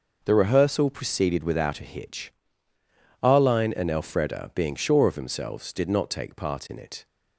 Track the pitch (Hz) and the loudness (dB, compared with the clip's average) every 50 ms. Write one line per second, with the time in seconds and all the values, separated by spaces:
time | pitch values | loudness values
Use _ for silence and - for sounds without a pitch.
0 | _ _ _ _ _ - 107 107 92 98 123 135 143 143 - - 147 139 - - | _ _ _ _ _ 2 4 4 4 6 6 4 4 4 2 0 0 0 -2 -6
1 | - - - - 98 90 85 85 78 85 80 78 78 76 71 - - - - 62 | -8 -8 0 0 2 2 2 0 0 0 0 0 0 -2 -4 -6 -12 -12 -12 -12
2 | - - - - - - _ _ _ _ _ _ _ _ _ _ _ _ _ _ | -12 -10 -12 -12 -12 -14 _ _ _ _ _ _ _ _ _ _ _ _ _ _
3 | _ _ _ _ - 127 135 143 139 131 120 113 113 110 - - 90 85 78 78 | _ _ _ _ 4 6 6 6 6 4 2 2 0 -2 -2 -2 -2 -2 -2 -2
4 | 76 - - 87 76 71 52 50 50 - _ - 82 76 69 - - - 151 147 | -4 -2 -2 -2 -2 -2 -4 -8 -10 -8 _ -2 -2 -2 -2 -4 0 2 4 4
5 | 127 95 - 71 65 64 - - 67 55 53 55 - - - - 87 85 101 101 | 4 4 2 -2 -8 -8 -8 -8 -6 -8 -8 -10 -12 -12 -6 -4 -2 0 0 0
6 | 78 - - - 58 50 - - 92 76 71 71 - - 55 55 50 - - - | 0 -2 -6 -8 -8 -10 -10 -8 -6 -6 -6 -6 -8 -12 -12 -12 -12 -16 -16 -18
7 | - _ _ _ _ _ _ | -18 _ _ _ _ _ _